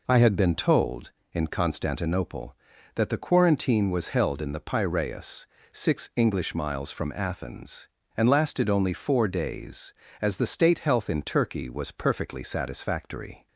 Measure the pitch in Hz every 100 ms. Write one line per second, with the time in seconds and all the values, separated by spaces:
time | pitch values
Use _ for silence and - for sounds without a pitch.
0 | - 123 117 95 90 82 - 143 64 60
1 | - _ _ 87 80 - 85 - 76 71
2 | 82 90 90 65 58 _ _ - - -
3 | 110 107 - 175 175 151 - 110 101 90
4 | - 127 92 69 71 73 - 120 95 85
5 | 69 50 - - - _ _ - - -
6 | - - 117 98 - 82 76 69 69 -
7 | 73 - 95 - 62 50 50 - - _
8 | _ - 117 143 156 - 107 101 92 87
9 | - 131 107 90 73 55 57 - - _
10 | - - 107 98 110 - 170 170 156 123
11 | - 78 - 147 123 73 62 67 71 -
12 | 143 - - 65 60 82 65 65 - 82
13 | - 62 52 - _